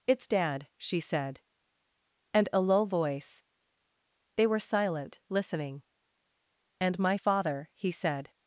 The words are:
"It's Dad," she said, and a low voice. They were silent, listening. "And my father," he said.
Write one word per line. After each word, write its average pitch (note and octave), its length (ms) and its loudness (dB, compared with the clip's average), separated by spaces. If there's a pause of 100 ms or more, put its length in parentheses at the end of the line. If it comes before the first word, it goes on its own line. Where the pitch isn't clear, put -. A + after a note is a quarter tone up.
"It's B3+ 200 2
Dad," D3+ 400 0 (100)
she - 220 -4
said, C#3 420 -4 (920)
and G#3 180 4
a F#3+ 80 2
low F#3+ 260 4
voice. D#3+ 580 -2 (920)
They A3 120 4
were G#3+ 120 2
silent, F3 600 -2 (100)
listening. D3+ 540 -4 (960)
"And F#3 180 0
my F#3+ 200 2
father," F3+ 600 0
he F3+ 180 -4
said. C#3+ 400 -4 (140)